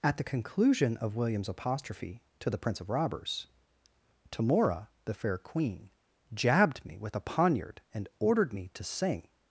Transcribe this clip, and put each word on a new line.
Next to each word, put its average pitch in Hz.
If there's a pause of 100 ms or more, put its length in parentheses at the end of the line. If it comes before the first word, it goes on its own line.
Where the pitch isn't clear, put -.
At 147
the 139
conclusion 139
of 107
William's 113
apostrophe - (160)
to -
the 98
prince -
of 95
robbers, - (840)
Tamora, 113 (180)
the 110
fair 98
queen, 110 (420)
jabbed 139
me -
with 107
a 107
poniard 156 (120)
and 104 (100)
ordered 214
me 95
to -
sing. - (220)